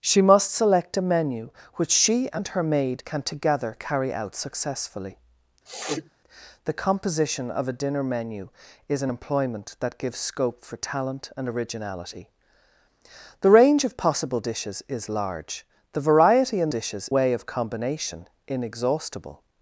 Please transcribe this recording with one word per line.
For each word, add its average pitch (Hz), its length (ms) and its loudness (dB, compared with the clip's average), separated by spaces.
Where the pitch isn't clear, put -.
She 196 200 4
must 196 280 8
select 196 460 2
a 190 40 0
menu 156 500 -2
which 170 160 0
she 240 400 2
and - 180 -6
her 185 140 -2
maid 139 420 0
can 151 160 -6
together 139 560 -2
carry 135 340 -2
out 101 220 -6
successfully. - 880 -8
The 156 80 -2
composition 156 760 -2
of 120 180 -2
a 127 60 -4
dinner 139 300 -2
menu 113 460 -6
is 143 140 0
an 135 80 -2
employment 123 720 -4
that 123 180 -4
gives 123 220 -6
scope - 460 -4
for - 100 -12
talent 135 640 -8
and 131 100 -4
originality. 107 800 -8
The 190 120 6
range 277 340 8
of 233 100 -4
possible 135 460 0
dishes 107 480 -8
is 120 200 -6
large, 95 560 -6
the 151 80 -2
variety 180 580 6
in 160 120 0
dishes 110 460 -6
way 131 200 4
of 113 120 -4
combination 117 840 -6
inexhaustible. 120 960 -4